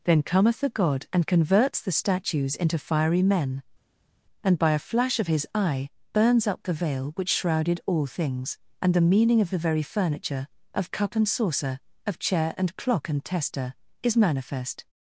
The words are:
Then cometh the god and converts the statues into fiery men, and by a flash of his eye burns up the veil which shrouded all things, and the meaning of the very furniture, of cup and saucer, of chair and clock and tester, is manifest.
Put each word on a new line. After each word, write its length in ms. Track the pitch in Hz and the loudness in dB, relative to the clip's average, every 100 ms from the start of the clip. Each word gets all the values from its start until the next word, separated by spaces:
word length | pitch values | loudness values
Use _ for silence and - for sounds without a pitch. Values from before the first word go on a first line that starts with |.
Then 180 | - 160 | 4 2
cometh 380 | - 185 214 233 | 4 2 2 2
the 80 | 277 | -4
god 360 | - 170 135 - | 0 0 0 0
and 140 | 180 160 | -2 2
converts 540 | 175 156 190 262 - | 2 4 2 2 -2
the 100 | - | -4
statues 640 | - - 185 - 151 139 | -4 -2 -2 -2 -4 -4
into 240 | - 165 156 | -2 -2 -2
fiery 420 | - 156 156 175 | -2 0 2 2
men, 400 | 190 196 135 135 - - _ _ _ _ _ _ | 2 2 0 -6 -10 -20 _ _ _ _ _ _
and 140 | 196 175 | 0 2
by 140 | 160 | 2
a 100 | 151 | 0
flash 360 | - 233 254 - | 0 -2 0 -2
of 100 | 165 | 0
his 200 | 156 - | -2 -2
eye 360 | 214 185 135 139 _ - | -2 0 -2 -6 _ -4
burns 340 | 214 233 240 214 | 2 4 4 0
up 180 | - | -4
the 100 | - | -4
veil 380 | 156 165 135 135 160 | -2 -2 -2 -4 -6
which 160 | 185 | -4
shrouded 480 | - 175 160 156 175 - | -2 0 0 0 -2 0
all 200 | 170 143 | -2 -2
things, 520 | - 151 127 131 - - _ | -2 -4 -4 -6 -12 -18 _
and 120 | 180 | 0
the 80 | 175 | 4
meaning 380 | 170 196 226 226 | 4 4 4 2
of 100 | 180 | 2
the 80 | 185 | -2
very 240 | 165 156 | -2 -2
furniture, 680 | 151 - 175 147 - 135 135 - - | -2 -2 -2 -2 -4 -6 -8 -14 -8
of 180 | - 180 | -6 -6
cup 240 | - 202 220 | -4 -2 0
and 120 | 214 | -2
saucer, 520 | - 202 - 139 131 _ - - | 0 -2 -2 -4 -6 _ -10 -8
of 120 | - | -6
chair 360 | - 170 160 - | -2 0 -2 -2
and 180 | 185 - | -4 -2
clock 320 | - 202 - | -2 -2 -2
and 160 | 147 | -6
tester, 520 | - 180 - 139 127 - - _ | -2 -4 -4 -6 -8 -10 -20 _
is 140 | 240 220 | 0 2
manifest. 680 | 196 139 - 135 127 - - _ | 2 0 -4 -8 -8 -12 -18 _